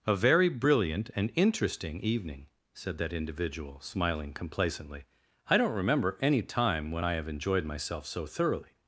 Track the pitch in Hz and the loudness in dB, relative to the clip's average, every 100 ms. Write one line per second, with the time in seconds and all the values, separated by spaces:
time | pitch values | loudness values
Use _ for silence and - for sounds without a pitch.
0 | - 98 117 165 180 131 139 135 85 82 | 2 4 6 6 4 4 4 4 4 0
1 | 113 - 107 - 208 - 107 - 80 80 | -2 -2 0 4 2 4 -2 0 -6 -4
2 | 107 117 85 69 69 _ _ - 95 80 | -2 -2 -4 -10 -14 _ _ -10 -8 -4
3 | 82 85 80 76 85 80 71 69 - 98 | -4 -2 -4 -2 -4 -4 -10 -12 -6 0
4 | 87 80 71 - 85 - 87 - 71 71 | 0 0 -4 -8 -6 0 -2 -2 -10 -12
5 | - _ _ _ - 208 226 107 95 147 | -14 _ _ _ 0 2 2 0 2 2
6 | 92 - 139 139 - - 117 80 76 82 | 2 0 0 2 0 0 0 0 -2 -2
7 | 87 82 80 76 98 95 78 76 - 80 | 0 -2 -4 -4 0 0 0 -6 -6 -6
8 | - 90 78 - 170 87 - _ | -6 -8 -6 -2 0 -2 -6 _